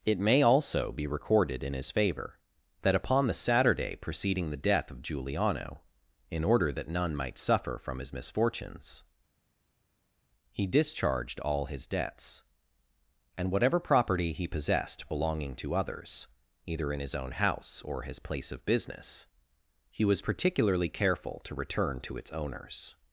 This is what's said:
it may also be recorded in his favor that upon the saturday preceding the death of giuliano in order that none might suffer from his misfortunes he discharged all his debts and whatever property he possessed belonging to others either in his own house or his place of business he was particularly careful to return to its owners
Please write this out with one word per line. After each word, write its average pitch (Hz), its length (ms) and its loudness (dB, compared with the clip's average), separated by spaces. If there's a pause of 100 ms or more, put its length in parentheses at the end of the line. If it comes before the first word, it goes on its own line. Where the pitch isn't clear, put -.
it 104 160 0
may 113 220 4
also 117 500 4
be 71 140 -4
recorded 73 580 2
in 69 100 -2
his 67 180 -2
favor - 480 0 (420)
that 95 140 4
upon 131 320 2
the 95 80 2
saturday 110 600 4
preceding 90 540 0
the 73 80 -4
death 90 320 2
of 62 140 -12
giuliano 73 760 -2 (500)
in 82 120 -2
order 92 280 4
that 67 160 -6
none 85 280 -2
might 67 220 -4
suffer 98 400 0
from 65 220 -8
his 69 120 -8
misfortunes - 920 -4 (1500)
he 101 140 -2
discharged 78 720 0
all 73 240 -2
his 67 240 -6
debts - 560 -4 (920)
and 92 140 -2
whatever 127 300 2
property 92 500 2
he 85 160 -4
possessed - 640 -2
belonging 76 480 -2
to 73 180 -4
others - 540 -4 (360)
either 76 280 -2
in 71 80 -2
his 69 160 -4
own 65 160 -4
house - 500 -2
or 67 200 -6
his - 180 -8
place 71 320 -4
of 65 120 -10
business - 640 -2 (640)
he - 140 -2
was 98 180 4
particularly 101 680 2
careful - 520 0
to - 120 -10
return 69 460 -2
to - 180 -8
its - 140 -8
owners - 640 -6 (160)